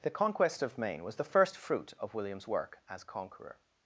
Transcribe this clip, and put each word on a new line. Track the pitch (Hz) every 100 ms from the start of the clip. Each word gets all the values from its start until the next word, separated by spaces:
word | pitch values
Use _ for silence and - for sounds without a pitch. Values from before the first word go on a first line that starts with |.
The | 151
conquest | - 214 202 170 -
of | 127 123
Maine | 110 78
was | 87 -
the |
first | 147 196 185
fruit | - - 127 - -
of | 104
William's | 113 101 98 113
work | 98 69 - -
as | 92
conqueror. | - - 95 - - - _ _